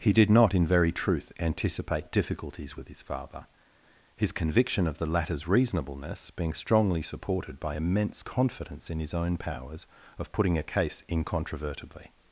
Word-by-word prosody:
He 105 -3 +4
did 110 -1 +7
not, 110 -2 +7
in 90 -2 +5
very 85 -1 +4
truth, - - -1
anticipate 80 -2 0
difficulties - - -3
with - - -12
his - - -7
father, - - -9 0.7
his - - +2
conviction 95 +2 +2
of 75 - -4
the 85 - -2
latter's 80 -1 -1
reasonableness 85 - 0
being 80 -2 -3
strongly 100 -5 +3
supported 65 - -4
by 75 -2 -4
immense 90 +7 0
confidence 130 -8 -2
in 80 - -3
his 75 -1 -1
own 85 0 -1
powers 70 +5 -8 0.3
of - - -7
putting 95 -5 +2
a 80 - 0
case - - -1
incontrovertibly. 75 -3 -5
85 Hz, 155 wpm, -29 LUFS, 80-100 Hz, 0.7 s, did